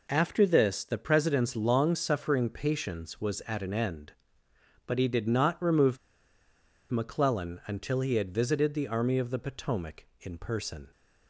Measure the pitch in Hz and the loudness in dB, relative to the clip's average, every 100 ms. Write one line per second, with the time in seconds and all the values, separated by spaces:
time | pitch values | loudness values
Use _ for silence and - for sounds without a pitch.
0 | - 147 170 - 196 160 107 - - 110 | -2 0 0 4 4 6 4 0 -6 -6
1 | - 156 151 139 120 113 110 127 156 170 | 2 2 4 0 0 0 2 2 2 0
2 | - 147 - 135 117 - 147 151 - 82 | -2 -2 0 0 0 -2 -4 -2 -6 -8
3 | 82 - 104 98 - 110 95 104 110 78 | -10 -6 -4 -4 -6 -6 -4 -2 -2 -4
4 | 76 - _ _ _ _ _ _ - 127 | -14 -20 _ _ _ _ _ _ -4 0
5 | 131 117 107 120 151 165 175 160 135 127 | 2 2 2 2 2 0 0 4 4 2
6 | _ _ _ _ _ _ _ _ _ 117 | _ _ _ _ _ _ _ _ _ -4
7 | 113 - 139 110 87 87 - 101 - 131 | -2 0 2 2 -4 -8 -8 -8 -2 -2
8 | 135 113 95 95 120 147 151 147 127 113 | 0 0 0 -2 0 2 0 0 -2 0
9 | 120 131 120 127 139 - - 110 80 - | 0 0 -2 -4 -6 -8 -4 -2 -4 -10
10 | - _ - 85 - 110 - 80 71 _ | -20 _ -12 -10 -6 -6 -6 -12 -14 _
11 | _ _ | _ _